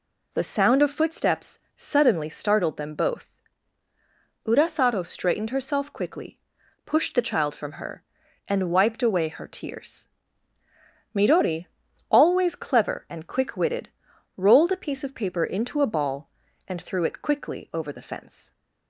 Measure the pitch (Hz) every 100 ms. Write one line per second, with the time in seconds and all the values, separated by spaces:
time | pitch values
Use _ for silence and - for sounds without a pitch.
0 | _ _ _ - 170 - 202 269 285 -
1 | 320 - 190 160 - - _ _ - 277
2 | 285 175 151 - - 214 170 - 151 151
3 | 160 - - _ _ _ _ _ _ _
4 | _ _ _ _ - 247 330 - 254 220
5 | 170 - 180 170 220 262 - 285 285 -
6 | 175 156 139 _ _ _ _ _ - 311
7 | - - - 190 151 - 147 156 60 -
8 | _ _ _ _ - 202 180 175 214 226
9 | 233 185 160 - - - - - - -
10 | - _ _ _ _ _ _ _ _ _
11 | _ 202 208 330 226 160 175 _ _ _
12 | _ 226 330 359 359 - - 247 202 -
13 | _ 165 165 - 262 - 165 113 - _
14 | _ _ _ - 190 254 349 370 - 269
15 | 269 - 196 180 165 190 240 294 269 160
16 | 147 139 - _ _ _ - 175 - 185
17 | 160 - - 285 - 127 - 165 151 -
18 | - - - - - _ _ _